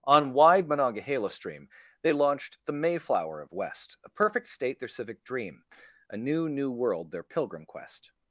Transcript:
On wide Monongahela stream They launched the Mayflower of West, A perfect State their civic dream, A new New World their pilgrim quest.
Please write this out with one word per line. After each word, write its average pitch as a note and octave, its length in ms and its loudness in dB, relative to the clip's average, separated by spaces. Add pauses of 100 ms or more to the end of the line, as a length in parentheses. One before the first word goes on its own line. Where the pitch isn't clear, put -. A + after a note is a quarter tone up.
On C#3 300 4
wide E3 340 8
Monongahela C3 600 0
stream D2 400 -10 (320)
They D#3 120 2
launched C#3+ 520 0
the D3+ 60 -4
Mayflower C#3+ 720 -2
of D2 120 -16
West, - 500 -8
A - 60 -20
perfect G#3+ 380 0
State B2+ 320 -4
their B2 80 -8
civic A2+ 360 -10
dream, A#2 400 -8 (460)
A G#2 80 -8
new D3+ 320 -2
New C#3 220 -2
World G2+ 400 -2
their E2+ 120 -8
pilgrim F2+ 420 -4
quest. - 460 -16 (200)